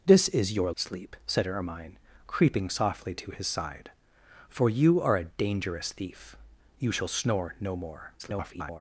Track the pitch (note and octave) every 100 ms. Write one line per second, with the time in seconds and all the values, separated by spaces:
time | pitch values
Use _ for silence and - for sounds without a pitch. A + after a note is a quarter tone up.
0 | - F#3+ - C#3+ F#2+ G#2+ F2+ E2+ - F#2
1 | - - - - F#2 G2 F2+ E2 D#2+ -
2 | - - - - D#3 G#2 F#2+ - G#2+ -
3 | - F2+ - - F#2+ - D#2 C#2+ - _
4 | _ _ _ - - - A#2+ A2+ D#3+ F3
5 | C#3 G2 E2 - G2+ G2+ F#2+ E2+ - -
6 | F#2+ - - - - - _ _ B2 -
7 | F#2 - B2 G2+ F2 - G2 F#2 E2+ D2+
8 | - _ - G2+ - - D2 E2